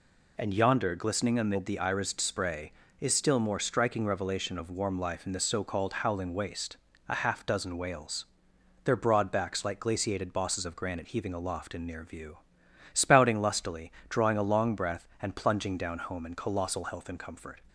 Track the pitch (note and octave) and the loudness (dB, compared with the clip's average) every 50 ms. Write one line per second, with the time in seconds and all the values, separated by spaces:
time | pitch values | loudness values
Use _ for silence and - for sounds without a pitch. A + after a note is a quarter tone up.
0 | _ _ _ _ _ _ _ - - G#2 F#2+ G#2 A2+ B2 C3 B2 G2 F2+ F2 E2+ | _ _ _ _ _ _ _ -4 -2 -2 2 4 6 6 6 4 2 0 -2 0
1 | - A2 - - - A#2+ A#2 A#2+ A2 G#2 G2 G2 F#2 G2+ G2+ F2+ F2+ F#2 F#2+ G2+ | -2 -2 0 2 2 2 2 2 2 2 0 0 0 -2 -4 -2 0 0 0 0
2 | F#2+ - - - - - - - F#2+ F2+ D#2+ D2+ D#2 - - - - - _ - | -2 -4 -4 -4 -4 -4 -2 -2 -2 -2 -2 -4 -8 -12 -16 -20 -20 -20 _ -6
3 | - C3 - - - D#3 C#3 A#2+ A2 G#2+ G2+ F#2+ - - - B2+ A#2+ B2 - B2+ | -2 0 0 2 4 4 2 4 2 0 0 -2 -4 -2 2 2 2 2 0 -2
4 | A2 G#2 G2 F2+ G2 F#2 F#2+ F#2+ - - F#2+ F2 E2 F2 F2+ F2+ G2 G2 F#2 F#2 | 0 0 0 0 0 -2 -2 -2 -4 -4 -6 -8 -8 -6 -4 -2 0 0 0 0
5 | F2+ F2 E2+ - - G2 F#2 F2+ - - - G#2+ F#2+ - - G2+ F#2+ F#2+ - - | -2 -2 -4 -6 -6 -6 -4 -2 -2 0 0 -2 -2 -2 -2 0 0 0 -2 -2
6 | - A2+ G#2 F#2+ F#2+ F2+ E2+ G2 G2+ F2+ F2 - - - - - _ _ _ - | 0 0 0 0 -2 -4 -2 -2 -4 -4 -4 -8 -8 -8 -10 -16 _ _ _ -20
7 | _ - A2+ - - A#2+ G#2+ - - - A2 G2 F#2 F#2 F2 E2+ F2+ F2+ F2 D2+ | _ -6 -4 0 0 -2 -2 -2 -2 -2 0 0 0 -4 -4 -4 -4 -4 -6 -8
8 | D2+ - - - - _ _ _ _ _ _ _ _ - _ - _ - B2+ G2 | -8 -8 -8 -8 -8 _ _ _ _ _ _ _ _ -20 _ -4 _ 2 2 4
9 | - A#2 A2 G#2 G2+ F#2 - G2+ F2+ E2 - - - G2+ G2 - - A2+ A2+ G#2 | 6 6 6 6 4 4 0 0 0 0 -4 -4 -4 -4 -6 -2 0 0 0 2
10 | - A2+ G2+ F#2 F#2+ F2+ - F#2+ F#2 F2+ - - F#2 F2 D#2+ - F#2 F#2 F2+ F2 | 0 0 0 -2 -2 -2 0 -2 0 0 -2 -4 -4 -6 -6 -4 -4 -4 -4 -4
11 | D#2 - - A2+ F#2+ G2 F2+ F2 F2 F#2 F2 D#2+ - - - F2 E2+ E2+ E2 D#2+ | -6 -4 -6 -4 -4 -4 -6 -4 -4 -4 -4 -6 -8 -8 -8 -8 -6 -6 -8 -10
12 | E2 - - E2 D#2 D2+ E2 - _ _ _ _ _ _ _ - - - - - | -12 -12 -12 -12 -12 -12 -14 -18 _ _ _ _ _ _ _ -20 -20 -6 -2 -2
13 | - - D3 C3 B2+ A#2+ A2 G#2+ G#2 G#2 - - - G2 E2+ D#2+ E2 - - - | 6 10 10 10 10 8 4 2 2 0 0 0 -4 -4 -6 -6 -10 -12 -16 -20
14 | - - - B2 A2 A2 G#2+ G#2 G#2 G2+ G#2 G#2+ A2+ A#2 A2 F#2+ F#2+ E2+ E2+ E2+ | -12 -2 2 4 4 4 4 4 2 4 4 4 4 2 0 0 -2 -2 -2 -4
15 | - - - _ - G2+ - - - A2 G#2+ G#2 - G2+ F#2+ E2+ F2+ E2+ E2+ E2+ | -10 -18 -12 _ -8 -6 -6 0 2 2 2 2 0 -4 -4 -4 -4 -4 -6 -6
16 | - - F#2+ E2+ E2 E2 F2 - - A2 G2 G2 F#2 F#2 - F#2+ E2+ - - F2+ | -8 -8 -8 -8 -8 -10 -10 -6 -4 -2 0 0 -2 -2 -4 -6 -6 -6 -8 -8
17 | - - F2+ E2+ - - D#2 - - - - - - - | -10 -10 -12 -10 -10 -14 -14 -14 -14 -16 -16 -16 -20 -20